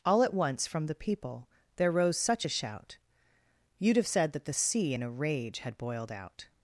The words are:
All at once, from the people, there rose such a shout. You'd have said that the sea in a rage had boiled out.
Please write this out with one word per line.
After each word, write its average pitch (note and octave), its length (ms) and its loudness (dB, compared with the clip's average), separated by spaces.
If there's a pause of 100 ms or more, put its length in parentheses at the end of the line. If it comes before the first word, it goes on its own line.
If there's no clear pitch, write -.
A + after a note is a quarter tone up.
All G#3 200 6
at B3 100 2
once, D3+ 320 0
from D#3 220 -4
the D3+ 80 -4
people, B2 520 -6 (280)
there F3 160 2
rose F3 260 4
such - 300 0
a D#3 40 -2
shout. - 480 -6 (800)
You'd A3 180 4
have A#3 100 2
said D#3+ 240 2
that D3 140 -6
the D3 80 -4
sea E3 420 0
in A#2+ 100 -2
a A#2+ 100 -6
rage B2+ 480 -4
had A#2 180 -8
boiled A#2 340 -6
out. G2 360 -12 (160)